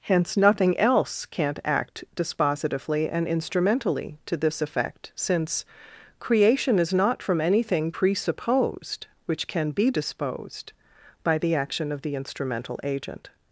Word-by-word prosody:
Hence 180 Hz, -3 st, +2 dB
nothing 200 Hz, -2 st, +5 dB
else 245 Hz, +4 st, +3 dB
can't 145 Hz, -4 st, -2 dB
act 150 Hz, -1 st, -1 dB
dispositively 150 Hz, -2 st, -1 dB
and 170 Hz, 0 st, -1 dB
instrumentally 175 Hz, -, 0 dB
to 170 Hz, -, -2 dB
this 155 Hz, 0 st, -1 dB
effect, 155 Hz, 0 st, -3 dB
since 165 Hz, -3 st, 0 dB, 0.6 s
creation 230 Hz, 0 st, +4 dB
is 170 Hz, +2 st, +1 dB
not 200 Hz, +7 st, +2 dB
from 180 Hz, -4 st, +1 dB
anything 175 Hz, -2 st, +2 dB
presupposed, 195 Hz, +7 st, 0 dB, 0.2 s
which -, -, -2 dB
can 155 Hz, -4 st, -1 dB
be 215 Hz, -, +3 dB
disposed -, -, -5 dB, 0.5 s
by 160 Hz, -2 st, +3 dB
the 165 Hz, +1 st, 0 dB
action 150 Hz, +1 st, -1 dB
of 145 Hz, -2 st, -6 dB
the 145 Hz, -2 st, -4 dB
instrumental 130 Hz, -2 st, -5 dB
agent. 140 Hz, -1 st, -6 dB
165 Hz, 130 wpm, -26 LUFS, 150-195 Hz, 0.6 s, nothing